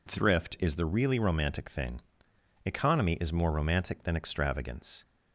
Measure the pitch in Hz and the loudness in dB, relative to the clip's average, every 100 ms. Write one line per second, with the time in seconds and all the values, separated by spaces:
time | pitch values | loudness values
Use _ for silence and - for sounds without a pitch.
0 | - - 107 85 - - 87 76 82 101 | -10 0 4 4 2 -2 -2 0 0 2
1 | 135 127 104 80 73 - - - 62 58 | 2 2 2 2 0 -2 -8 -6 -6 -6
2 | _ _ _ _ _ _ - - 143 160 | _ _ _ _ _ _ -8 -2 0 2
3 | 92 82 80 85 85 76 76 87 92 - | 2 0 0 2 2 2 2 0 0 -6
4 | - 82 - - 71 67 64 62 - - | -2 -2 -2 -2 -2 -2 -6 -10 -10 -10
5 | - _ _ | -12 _ _